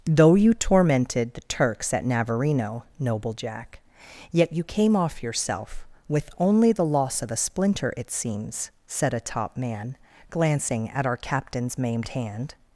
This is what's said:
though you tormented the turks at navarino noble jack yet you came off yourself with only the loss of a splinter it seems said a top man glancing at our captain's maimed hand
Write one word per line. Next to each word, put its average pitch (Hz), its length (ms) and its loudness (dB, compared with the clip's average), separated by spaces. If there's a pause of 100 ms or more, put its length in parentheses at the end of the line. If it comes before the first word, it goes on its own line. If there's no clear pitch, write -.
though 160 280 8
you 214 220 6
tormented 131 800 2
the - 60 -14
turks - 520 -2
at 120 120 -2
navarino 117 800 0 (120)
noble 113 360 -2
jack 113 460 -10 (520)
yet 170 200 2
you 165 120 -4
came 214 320 2
off 175 260 -2
yourself - 640 -6 (240)
with 147 300 -2
only 214 320 4
the 202 140 0
loss 143 360 0
of 117 100 -8
a 113 60 -4
splinter 190 580 -2
it - 140 -10
seems 110 640 -6 (160)
said - 260 -2
a 117 60 -4
top - 360 -6
man 120 420 -6 (340)
glancing 143 580 0
at 135 160 -4
our 123 120 -2
captain's 127 600 -6
maimed 117 320 -2
hand 113 460 -8 (200)